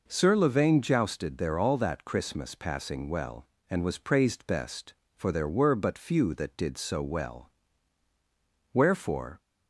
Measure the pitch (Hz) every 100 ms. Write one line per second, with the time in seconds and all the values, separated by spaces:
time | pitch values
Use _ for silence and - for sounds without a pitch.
0 | _ - 180 214 160 127 156 156 120 127
1 | 107 - 82 65 85 80 113 139 95 69
2 | - 101 - 80 64 - 85 69 - 69
3 | 71 82 62 58 - _ _ 90 90 -
4 | - 139 127 - - 82 60 - - _
5 | _ _ 98 80 76 92 147 120 101 -
6 | - 165 101 71 73 - 80 64 - 80
7 | 71 82 64 60 60 _ _ _ _ _
8 | _ _ _ _ _ _ _ 120 156 190
9 | - 69 64 80 _ _